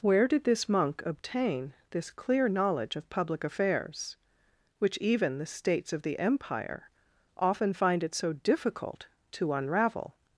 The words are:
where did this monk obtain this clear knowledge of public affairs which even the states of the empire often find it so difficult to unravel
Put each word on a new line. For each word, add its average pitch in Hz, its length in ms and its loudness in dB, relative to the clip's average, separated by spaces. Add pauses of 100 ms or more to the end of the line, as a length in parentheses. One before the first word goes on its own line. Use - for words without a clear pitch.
where 208 260 6
did 294 180 0
this 233 220 2
monk 170 380 0
obtain 156 680 -4 (160)
this 170 180 -4
clear 262 400 0
knowledge 190 460 0
of - 160 -8
public 165 320 -2
affairs 160 720 -2 (640)
which 196 180 2
even 202 400 2
the 151 80 -4
states - 460 -2
of 151 120 -4
the 151 140 -2
empire - 720 -2 (460)
often 196 380 2
find 175 320 2
it 160 100 -4
so 165 180 -2
difficult - 760 -2 (240)
to 151 200 -2
unravel 151 600 -2 (220)